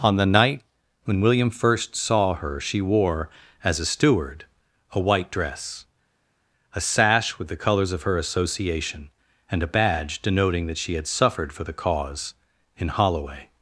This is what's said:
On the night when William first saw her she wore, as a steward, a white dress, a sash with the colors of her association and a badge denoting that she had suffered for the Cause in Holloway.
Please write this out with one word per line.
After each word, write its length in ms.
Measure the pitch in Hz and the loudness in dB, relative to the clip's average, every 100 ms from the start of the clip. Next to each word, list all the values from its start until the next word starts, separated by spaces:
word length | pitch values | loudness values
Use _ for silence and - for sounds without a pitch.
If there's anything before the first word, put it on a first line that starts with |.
On 120 | 117 | 4
the 100 | 98 | 4
night 360 | 98 101 123 143 _ _ _ _ | 4 4 4 0 _ _ _ _
when 160 | - 98 | -2 2
William 300 | 107 123 123 | 4 4 0
first 440 | - 117 110 - | 2 2 2 -2
saw 380 | - - 110 95 | -8 0 2 2
her 260 | 85 76 71 | 0 -4 -6
she 220 | - 104 | -4 -2
wore, 480 | 95 107 92 80 80 - - _ | 2 2 2 0 -6 -12 -20 _
as 160 | 92 82 | -2 -2
a 60 | |
steward, 600 | 80 - 151 104 69 73 - _ _ _ _ | -4 2 2 2 -2 -12 -20 _ _ _ _
a 60 | 101 | -2
white 300 | 92 98 90 | 2 2 0
dress, 560 | 98 78 - - - - _ _ _ _ _ _ _ _ | -6 -6 -8 -14 -16 -18 _ _ _ _ _ _ _ _
a 80 | 98 | -6
sash 560 | - - 110 113 - - | -2 2 4 4 2 -8
with 120 | 80 | -10
the 120 | 87 | -4
colors 300 | - 101 95 | 0 2 0
of 100 | 90 | -2
her 160 | - 87 | -2 -2
association 920 | 82 95 90 - 90 80 - 78 73 _ _ _ _ | 0 -2 -2 -2 -4 -4 -6 -10 -16 _ _ _ _
and 100 | 95 | -2
a 60 | 80 | 0
badge 560 | 110 107 80 76 - | 0 2 0 -4 -6
denoting 420 | 104 95 98 87 | 0 2 2 0
that 140 | 82 82 | -4 -6
she 160 | - | -6
had 100 | 82 | -6
suffered 480 | 78 - 127 - 76 | -4 0 0 0 -8
for 120 | - | -8
the 100 | 80 | -10
Cause 600 | 80 90 80 69 73 - _ _ _ _ - | -4 -2 -2 -4 -8 -12 _ _ _ _ -6
in 100 | 87 | -4
Holloway. 600 | - 98 82 71 69 - _ | 2 2 0 -6 -14 -20 _